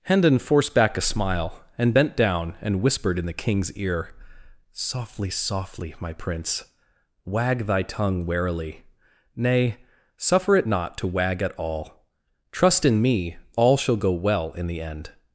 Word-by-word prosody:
Hendon 170 -8 +5
forced 145 +3 +2
back 110 -5 +4
a - - -1
smile, 90 -4 -2
and 120 0 +2
bent 140 +3 +4
down 85 -7 +1
and 100 -3 -1
whispered 105 -9 +1
in 85 - -4
the 85 - -5
King's 100 -2 -2
ear 95 -4 -4 0.6
"Softly, 110 -5 -5
softly, 95 -4 -4
my 85 -1 -7
prince, 80 0 -4 0.6
wag 115 +4 -1
thy 95 -2 +1
tongue 95 -2 -3
warily 85 -2 -3 0.5
nay, 125 -1 +2 0.4
suffer 185 +2 +4
it 150 - +2
not 90 -6 -2
to - - -3
wag 90 0 -1
at - - -2
all. 80 -1 -7 0.5
Trust 185 -2 +5
in 110 -5 +5
me 95 -10 +1 0.2
all 120 +4 +6
shall 135 -3 +1
go 100 -3 +1
well 90 -2 -1
in 90 0 -6
the 85 -1 -5
end." 80 -1 -10
95 Hz, 155 wpm, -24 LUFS, 85-120 Hz, 0.6 s, all